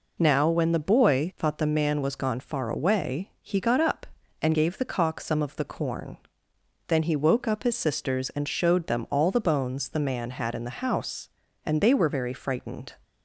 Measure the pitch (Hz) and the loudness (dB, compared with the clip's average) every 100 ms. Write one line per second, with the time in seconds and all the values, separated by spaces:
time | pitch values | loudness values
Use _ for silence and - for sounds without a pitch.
0 | _ - 160 135 156 165 165 165 151 240 | _ 2 4 4 2 2 2 2 4 4
1 | 208 131 170 - 156 - 151 151 147 147 | 6 4 0 -2 -2 0 0 2 2 0
2 | 139 - 131 120 - 139 117 120 156 208 | -2 -2 -4 -4 -4 -4 -2 -2 0 0
3 | - 135 196 _ - 196 220 254 320 - | 0 -4 -8 _ -4 -2 0 2 0 -2
4 | - - _ _ 160 151 160 - - - | -10 -18 _ _ 0 2 0 -2 -4 0
5 | 160 - - 151 147 - 143 - 143 113 | -2 -2 -4 -2 -2 -4 -8 -4 -4 -4
6 | - - _ _ _ _ _ _ - 160 | -8 -14 _ _ _ _ _ _ -2 0
7 | 156 151 151 240 - 214 240 226 156 - | 2 2 4 2 0 -2 -2 0 -2 -2
8 | - 131 131 147 143 - 170 180 160 120 | -2 -2 -2 -4 -4 0 2 2 0 -4
9 | 113 139 165 226 180 147 127 135 - 156 | 0 0 2 2 2 0 0 -4 -4 -2
10 | 143 123 120 127 120 120 120 - 262 160 | 0 -2 -4 -4 -4 -4 -6 -6 -2 -2
11 | - - - _ _ _ - 151 196 269 | -4 -10 -14 _ _ _ -2 2 4 4
12 | 156 139 123 127 - 131 - 120 127 - | 2 0 -4 -4 -4 -4 -6 -10 -12 -18
13 | _ _ | _ _